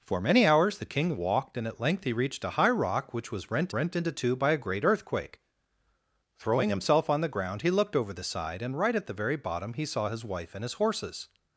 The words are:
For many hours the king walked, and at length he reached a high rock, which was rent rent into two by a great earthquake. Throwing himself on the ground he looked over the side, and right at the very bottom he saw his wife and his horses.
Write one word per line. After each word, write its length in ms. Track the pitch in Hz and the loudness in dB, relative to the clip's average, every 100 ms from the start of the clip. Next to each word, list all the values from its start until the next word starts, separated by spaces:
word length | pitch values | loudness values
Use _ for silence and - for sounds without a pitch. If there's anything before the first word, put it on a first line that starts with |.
For 180 | - 90 | -2 -2
many 280 | 104 233 190 | 4 6 8
hours 320 | 151 196 - | 6 4 0
the 120 | 107 | -4
king 240 | 143 175 | -2 0
walked, 420 | 117 87 113 - - | 0 2 0 0 -6
and 100 | 113 | -6
at 120 | - | -2
length 260 | 123 190 | -2 0
he 80 | 131 | -2
reached 300 | 113 135 - | 0 -2 -2
a 140 | 95 - | -4 2
high 140 | 202 | 2
rock, 420 | 233 101 104 - | 2 0 -2 -4
which 180 | 120 - | -8 -6
was 200 | 101 - | -8 -2
rent 220 | 120 185 | -2 0
rent 240 | 107 170 | -2 -2
into 180 | 175 160 | -2 -4
two 240 | 143 123 131 | -2 -2 2
by 140 | 139 | 2
a 60 | 156 | 2
great 280 | 107 95 | -2 0
earthquake. 560 | 180 214 - 107 69 - _ _ _ _ _ _ _ _ _ _ | 2 0 -2 -4 -4 -16 _ _ _ _ _ _ _ _ _ _
Throwing 320 | 110 123 208 | 0 2 2
himself 400 | 196 - 156 156 | 0 4 4 4
on 120 | 147 | 0
the 120 | 160 | 0
ground 280 | 104 92 101 | -2 -4 -2
he 100 | 170 | 0
looked 260 | 190 208 139 | 2 2 0
over 160 | 104 | -2
the 100 | 95 | -6
side, 400 | - 95 80 87 | -6 -4 -4 -4
and 160 | 123 139 | -6 -2
right 160 | 214 | -2
at 120 | 226 - | -2 -4
the 60 | |
very 240 | 98 107 151 | -4 -4 -2
bottom 360 | - 85 101 | -4 -4 -4
he 120 | 120 | -6
saw 240 | 151 - 107 | -4 -2 -2
his 160 | 113 | -4
wife 300 | 113 90 85 | -6 -6 -6
and 80 | 98 | -8
his 100 | 120 | -8
horses. 540 | - 214 - 101 - - _ _ | -2 -2 -2 -8 -12 -16 _ _